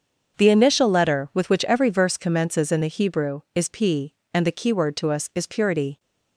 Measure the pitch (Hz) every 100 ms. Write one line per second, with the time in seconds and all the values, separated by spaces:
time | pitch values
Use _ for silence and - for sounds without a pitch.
0 | _ _ _ - 208 214 262 - 247 185
1 | 165 143 143 185 180 190 - 247 262 185
2 | 185 - 180 165 165 - 151 160 156 -
3 | 202 165 143 143 _ - 170 - 208 147
4 | 139 _ _ 175 170 - 240 208 151 147
5 | 160 147 - 175 - - 208 160 139 143
6 | _ _ _